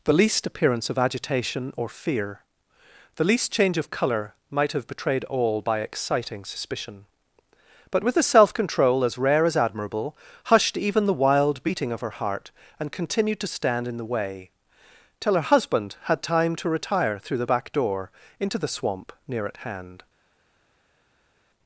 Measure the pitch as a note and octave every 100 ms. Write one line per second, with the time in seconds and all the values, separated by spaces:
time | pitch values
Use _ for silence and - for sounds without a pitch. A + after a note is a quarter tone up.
0 | - D3+ G#3+ - - - D3+ A#2 - C3
1 | B2+ C3 - C3 A2+ C#3 B2+ - A#2 -
2 | - B2 G2+ G2+ _ _ _ _ - -
3 | - - E3 G#3+ - - G3 E3+ - -
4 | D3+ A2 G#2 _ _ C#3+ D3 D3 A#2 -
5 | D3+ C3 - C3 A#2 G#2+ G#2 A2 G#2+ -
6 | - C3+ - G#2 G2 - - A#2 - G2+
7 | G2+ _ _ _ _ _ _ - _ F#3
8 | G#3 E4 - A#3+ G#3 - G3 - C3 C3
9 | B2 B2 C3+ D3+ E3 D#3 A#2 G#2 G#2 A2
10 | B2+ _ - - - A3 - F3 G3+ G#3
11 | G3+ D3 C3+ C#3+ D3 C#3 - F#3+ B2 A#2
12 | A2+ - G#2+ G2 - _ - _ D3+ -
13 | E3+ - G#3+ G#3+ G3 - C#3 A#2+ A#2+ A#2
14 | A2+ A#2+ G2 G2 F#2 _ _ _ - -
15 | _ _ A3 F#3 C#3+ C#4 - B2 G2+ -
16 | - D#3+ - E3 E3 D#3+ E3 D#3+ - F#3+
17 | B2+ G2+ - B2+ A#2+ B2 - D3 A#2 F#2+
18 | F#2+ _ - _ G3 G#3 D3+ - A2+ F#2+
19 | - - - A#2+ G2+ - A#2+ G2 F2+ F#2
20 | _ _ _ _ _ _ _ _ _ _
21 | _ _ _ _ _ _